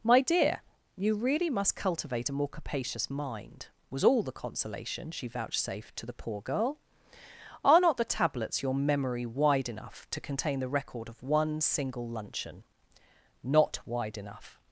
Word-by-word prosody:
"My 240 Hz, +3 st, +8 dB
dear, 335 Hz, +6 st, +3 dB, 0.3 s
you 210 Hz, +2 st, +1 dB
really 280 Hz, +10 st, +1 dB
must 200 Hz, -5 st, +3 dB
cultivate 145 Hz, -, -2 dB
a -, -, -6 dB
more 145 Hz, +1 st, -1 dB
capacious 130 Hz, -5 st, -4 dB
mind!" 135 Hz, -7 st, -7 dB, 0.2 s
was 135 Hz, +1 st, -4 dB
all 250 Hz, -4 st, +7 dB
the -, -, -6 dB
consolation 160 Hz, -, -5 dB
she 135 Hz, -6 st, -6 dB
vouchsafed 105 Hz, -2 st, -3 dB
to -, -, -6 dB
the 120 Hz, -, -8 dB
poor 110 Hz, -3 st, -7 dB
girl. 240 Hz, -, -1 dB, 0.8 s
"Are 310 Hz, +5 st, +9 dB
not 345 Hz, -5 st, +5 dB
the 235 Hz, -, +1 dB
tablets 135 Hz, -, 0 dB
your 130 Hz, -1 st, 0 dB
memory 135 Hz, -3 st, 0 dB
wide 135 Hz, +2 st, +2 dB
enough 110 Hz, -2 st, -11 dB
to -, -, -2 dB
contain 140 Hz, 0 st, -2 dB
the 130 Hz, -, -2 dB
record 125 Hz, -4 st, -3 dB
of 115 Hz, -, -15 dB
one 155 Hz, +3 st, +1 dB
single 130 Hz, -5 st, +1 dB
luncheon?" 110 Hz, -3 st, -7 dB, 0.8 s
"Not 155 Hz, +4 st, +4 dB
wide 115 Hz, -3 st, -3 dB
enough! 100 Hz, -1 st, -13 dB
140 Hz, 160 wpm, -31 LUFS, 120-180 Hz, 0.8 s, Are